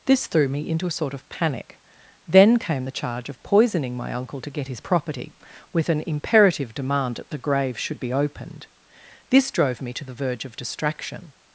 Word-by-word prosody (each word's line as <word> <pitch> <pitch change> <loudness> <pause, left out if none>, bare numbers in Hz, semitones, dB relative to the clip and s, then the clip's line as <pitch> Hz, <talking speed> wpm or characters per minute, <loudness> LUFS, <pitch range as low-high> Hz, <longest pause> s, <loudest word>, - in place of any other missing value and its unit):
This 265 -1 +4
threw 150 -4 +3
me 145 +3 -4
into 165 +2 -1
a 165 - -3
sort 150 -4 -3
of 135 - -11
panic. 150 -9 -4 0.5
Then 195 +7 +9
came 160 - -3
the 130 - -6
charge 120 -1 -5
of 140 - -11
poisoning 180 - +3
my 120 - -6
uncle 130 +2 -7
to 145 - -9
get 140 -1 -5
his 130 -4 -8
property, 150 - -3 0.4
with 165 -2 0
an 155 -2 +1
imperative 160 - +3
demand 135 -2 -2
that - - -11
the 150 - -6
grave 135 -5 -1
should 155 - -4
be 125 -2 -4
opened. 145 +2 -4 0.6
This 265 0 +6
drove 125 -2 0
me 125 -1 -7
to 145 - -6
the 130 -2 -12
verge 125 -2 -4
of 125 -4 -13
distraction. 150 +6 -5
140 Hz, 195 wpm, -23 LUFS, 130-165 Hz, 0.6 s, Then